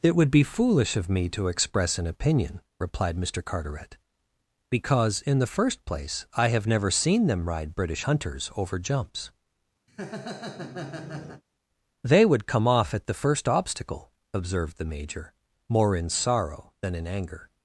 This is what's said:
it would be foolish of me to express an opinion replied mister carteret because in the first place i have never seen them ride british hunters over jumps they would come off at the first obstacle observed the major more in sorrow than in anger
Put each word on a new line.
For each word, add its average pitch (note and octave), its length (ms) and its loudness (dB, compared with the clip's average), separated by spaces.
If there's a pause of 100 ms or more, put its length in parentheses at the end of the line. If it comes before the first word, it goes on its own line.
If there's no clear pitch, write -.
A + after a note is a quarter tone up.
it E3+ 120 4
would D#3+ 160 6
be D3 120 8
foolish G3+ 540 2
of F2+ 120 -2
me F2+ 200 2
to F#2+ 180 -2
express - 520 0
an E2+ 80 -2
opinion B2+ 540 0 (180)
replied F2+ 380 -2
mister F2+ 260 -4
carteret D2+ 540 -8 (720)
because A2+ 540 2
in C#3 160 2
the B2 140 0
first A#3+ 320 0
place - 400 -8 (100)
i A#2+ 140 2
have A2 180 0
never G#2 220 4
seen G3 380 2
them F2+ 220 0
ride D#2+ 260 -4
british E2 300 -2
hunters C3+ 560 -2
over F#2+ 200 -4
jumps - 520 -4 (2750)
they E3+ 220 8
would C#3+ 200 4
come A2+ 220 2
off A#2+ 260 4
at - 140 -4
the G2+ 80 -2
first C#3+ 320 0
obstacle - 640 -4 (220)
observed F2 460 -2
the D#2+ 120 -6
major D2 420 -10 (360)
more G#2+ 260 4
in E2+ 140 -2
sorrow G#2 720 -2
than F#2 120 -4
in E2 140 -6
anger F#2 440 -8 (140)